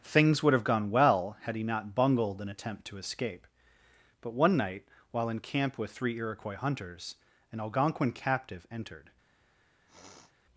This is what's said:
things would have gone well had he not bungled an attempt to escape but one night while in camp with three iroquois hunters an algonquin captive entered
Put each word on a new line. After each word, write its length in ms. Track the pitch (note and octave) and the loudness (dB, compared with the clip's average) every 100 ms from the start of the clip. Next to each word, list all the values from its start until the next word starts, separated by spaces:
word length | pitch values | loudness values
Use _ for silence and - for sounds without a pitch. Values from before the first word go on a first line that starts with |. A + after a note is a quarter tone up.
things 380 | - D#3 D#3 D3+ | 4 6 6 6
would 120 | D3+ | 4
have 100 | C3 | 4
gone 260 | G#2+ A2 G#2 | 2 0 2
well 480 | A2+ C#3+ G2 F#2 - | 4 6 6 0 -8
had 140 | - | -8
he 80 | A2 | -4
not 300 | A2 A2 G#2 | -2 -4 -4
bungled 480 | G2+ C3+ B2 G#2+ F#2+ | 2 4 4 0 -4
an 80 | G2+ | -10
attempt 380 | G2 A2+ G2+ | -8 -10 -10
to 120 | - G2+ | -12 -12
escape 480 | F#2 - A#2+ F2+ _ _ _ _ _ _ _ _ | -10 -6 -8 -8 _ _ _ _ _ _ _ _
but 100 | A#2+ | -10
one 240 | A#2+ E3 | 2 4
night 300 | F3 G2 F#2+ _ - _ | 4 0 -6 _ -20 _
while 180 | A#2+ A#2 | -4 -2
in 100 | A2+ | -4
camp 380 | - C#3 C#3 - | -4 -2 -2 -4
with 140 | G#2 | -8
three 260 | - B2 A#2 | -2 -4 -2
iroquois 380 | A2+ G#2 G#2+ | -6 -6 -10
hunters 600 | G2 C3+ C3+ F#2 F2 - - _ _ _ | -4 -4 -4 -8 -12 -16 -16 _ _ _
an 80 | A2 | -8
algonquin 540 | A2 C3 D3 - B2+ | -4 0 0 2 -2
captive 520 | - - C3 - F2+ - | 0 -2 -2 -2 -14 -12
entered 400 | A2+ G#2+ D#2 D#2 _ _ _ _ _ _ _ _ - - C#2 C2+ _ _ | -10 -10 -14 -20 _ _ _ _ _ _ _ _ -20 -20 -20 -20 _ _